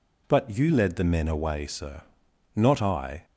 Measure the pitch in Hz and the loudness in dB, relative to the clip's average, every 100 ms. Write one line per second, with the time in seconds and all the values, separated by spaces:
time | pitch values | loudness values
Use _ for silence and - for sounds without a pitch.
0 | _ _ _ 143 - 104 156 143 98 85 | _ _ _ 0 2 0 2 4 2 2
1 | 87 85 80 78 78 76 73 - 73 69 | 2 2 0 -2 -2 -4 -8 -10 -12 -14
2 | - _ _ _ _ 104 120 143 101 82 | -20 _ _ _ _ 0 2 2 0 -2
3 | 67 73 _ | -6 -12 _